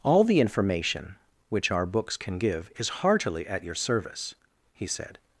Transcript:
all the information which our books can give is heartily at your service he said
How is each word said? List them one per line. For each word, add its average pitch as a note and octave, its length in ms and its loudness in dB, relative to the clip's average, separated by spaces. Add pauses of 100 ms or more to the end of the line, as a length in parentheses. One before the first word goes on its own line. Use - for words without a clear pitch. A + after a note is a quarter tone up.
all E3+ 200 8
the A3 160 6
information F#2+ 760 0 (320)
which G2+ 200 -2
our F2+ 160 0
books G#2 320 -4
can F#2 220 -6
give F2 380 -2
is - 280 -6
heartily F2 400 2
at F#2+ 180 -6
your E2+ 120 -8
service - 580 -4 (400)
he G2 140 -8
said - 320 -10 (200)